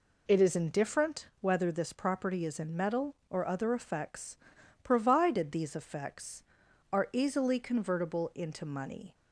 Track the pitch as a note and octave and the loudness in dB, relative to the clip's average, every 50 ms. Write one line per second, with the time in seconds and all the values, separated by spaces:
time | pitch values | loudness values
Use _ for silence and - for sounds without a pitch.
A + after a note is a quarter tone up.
0 | _ _ _ _ _ - G3+ F#3+ G3 F3+ - F3 E3+ D#3 - G3+ A3 - - D4+ | _ _ _ _ _ 4 6 8 8 6 6 2 0 2 2 2 0 2 2 0
1 | D4+ D#4+ D4 - - - _ _ - F#3+ F#3 F3 F#3 F3 D#3+ F3 D#3+ - - - | 0 0 -2 -10 -14 -16 _ _ 2 2 2 4 2 0 0 -2 -4 -4 -6 -2
2 | - F#3 F#3 - - F#3+ F#3 F3+ E3 D#3 C#3+ - D#3 D#3 E3 E3+ F#3+ G#3 A3+ B3+ | 0 0 0 0 -2 -4 -2 -2 -2 -4 -4 -4 -6 -4 -2 -2 -2 0 0 -2
3 | C#4 D4 - _ _ _ - F#3 - - F#3 F3 A3+ A3 A#3+ A#3+ - - F3 D3+ | -4 -4 -8 _ _ _ -4 -2 -2 -2 -2 -2 0 -2 -2 -2 -4 -6 -6 -6
4 | D3+ - - - - - - _ - - - - - - - _ _ - B3+ A#3 | -6 -8 -10 -14 -14 -14 -16 _ -20 -20 -20 -20 -20 -20 -20 _ _ 2 2 4
5 | G#3+ B3 B3+ D#4 F4 F4 B3+ G3+ D#3+ D3 D3+ E3 D#3+ C#3+ - D#3 - - - D3+ | 6 4 6 6 6 4 2 0 -2 0 -2 -4 -4 -4 -6 -10 -10 -8 -8 -6
6 | C#3 C3+ - - - - - - _ _ _ _ _ _ _ _ _ _ - G3 | -6 -8 -10 -10 -14 -14 -14 -16 _ _ _ _ _ _ _ _ _ _ 0 0
7 | G3 - - B3 C4+ C#4+ C4 D4 C4 B3+ B3+ B3 B3 - A#3+ A#3 F#3+ - F3+ F3 | 0 0 0 0 0 2 2 0 2 2 0 0 0 -2 -2 0 2 0 0 0
8 | F3 D#3+ E3+ E3+ E3 - _ - E3+ D#3 D3+ - E3+ D3+ C#3+ C#3 C3+ C#3 - - | 0 -2 0 -2 -2 -4 _ -6 -6 -6 -6 -8 -8 -6 -4 -6 -6 -6 -8 -12
9 | - F#3 _ _ _ _ | -12 -16 _ _ _ _